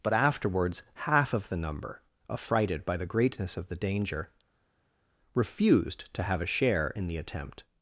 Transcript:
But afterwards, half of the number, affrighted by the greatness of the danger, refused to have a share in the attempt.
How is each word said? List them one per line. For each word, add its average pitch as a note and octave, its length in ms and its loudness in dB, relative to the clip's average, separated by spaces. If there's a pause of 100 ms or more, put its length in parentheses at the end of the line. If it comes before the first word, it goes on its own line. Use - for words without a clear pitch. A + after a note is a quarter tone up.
But A2 100 2
afterwards, G2+ 680 2 (140)
half D3 380 2
of G#2 160 -2
the F2+ 80 -2
number, D#2 440 -6 (280)
affrighted G#2+ 560 0
by F2 120 0
the F2 80 -4
greatness G#2+ 540 0
of F#2+ 120 -6
the F2+ 80 -6
danger, G2 540 -2 (1040)
refused B2 800 2
to F#2+ 80 -4
have F#2 180 -2
a E2+ 60 -4
share F#2 480 0
in F#2+ 120 -4
the E2 120 -4
attempt. - 460 -10 (160)